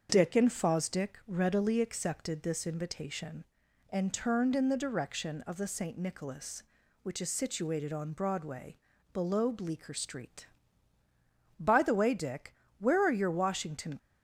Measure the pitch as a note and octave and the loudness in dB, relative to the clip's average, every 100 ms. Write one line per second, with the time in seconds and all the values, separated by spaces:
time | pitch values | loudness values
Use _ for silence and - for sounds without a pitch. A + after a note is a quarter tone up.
0 | - G3+ E3 - A#3+ - F3 E3 - F#3 | 6 6 6 6 4 4 2 2 0 -2
1 | G3 - - F3+ F#3 G3+ G#3 A3+ A3+ - | -4 -8 -6 0 2 4 2 2 0 -2
2 | F3+ D#3 - D#3 E3 D#3+ E3+ D#3+ F3 - | -4 -4 -6 -4 -4 -4 -4 -6 -6 -8
3 | D#3 - D#3+ D#3+ - _ _ _ _ F#3+ | -10 -10 -10 -12 -16 _ _ _ _ -2
4 | F#3+ - A#3+ A#3 B3+ C4+ C4 C4+ C#4 G#3+ | -2 -2 0 2 2 4 2 2 0 -2
5 | C#3 - E3 D#3 - F3 G3+ - E3+ - | -2 -4 -6 -6 -8 -6 -6 -4 -6 -4
6 | F#3 - C#3+ C3 - - - _ _ _ | -6 -4 -10 -10 -12 -12 -16 _ _ _
7 | F#3+ - F3 - C4 - D#3+ D#3+ D3+ D3+ | -10 -6 -4 -2 -2 -2 -2 -2 -2 -4
8 | D3+ D#3 G3 F#3+ D#3 B2+ - - _ _ | -6 -2 -2 -2 -4 -10 -12 -18 _ _
9 | _ G3 F3 G3+ A#3+ A3 F3 D#3+ - D3 | _ -2 0 2 2 0 -4 -6 -8 -8
10 | - C#3 - - - _ _ _ _ _ | -8 -10 -12 -18 -20 _ _ _ _ _
11 | _ _ _ _ _ - D#3+ A#3+ D#4 G3+ | _ _ _ _ _ -4 4 6 6 4
12 | G#3+ G#3+ C#3+ C3 - _ _ _ G#3 F4+ | 4 2 -4 -6 -12 _ _ _ 2 4
13 | G4 A3 F#3+ E3 F#3+ F#3 E3 D#3 D#3+ C#3 | 4 4 2 2 0 0 -6 -8 -8 -10
14 | _ _ | _ _